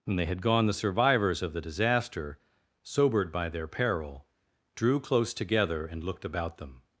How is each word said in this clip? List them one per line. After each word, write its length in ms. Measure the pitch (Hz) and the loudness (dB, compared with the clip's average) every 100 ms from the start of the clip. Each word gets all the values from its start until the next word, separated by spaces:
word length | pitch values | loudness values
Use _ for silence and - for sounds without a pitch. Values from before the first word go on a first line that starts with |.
When 100 | - | 0
they 100 | 92 | 0
had 160 | 82 92 | 0 0
gone 240 | 113 113 | 2 4
the 80 | 107 | 4
survivors 680 | 98 104 95 131 127 98 85 | 2 0 4 4 4 2 0
of 120 | 90 | -2
the 80 | 82 | -4
disaster, 760 | 80 80 113 123 120 87 73 69 _ _ _ _ | -6 -2 2 2 0 -8 -8 -12 _ _ _ _
sobered 480 | - - 143 110 90 | -6 2 4 2 0
by 180 | 85 85 | -2 -2
their 180 | 80 80 | -4 -6
peril, 580 | - 123 87 76 69 _ _ _ _ _ | -2 0 0 -4 -12 _ _ _ _ _
drew 240 | - 117 139 | 0 2 2
close 340 | - 123 113 | 2 2 2
together 520 | - 90 110 95 80 | -4 0 2 2 0
and 180 | 80 82 | -4 -6
looked 220 | 87 90 | -6 -6
about 320 | - 90 82 - | -6 -4 -4 -8
them. 240 | 71 64 _ _ | -14 -16 _ _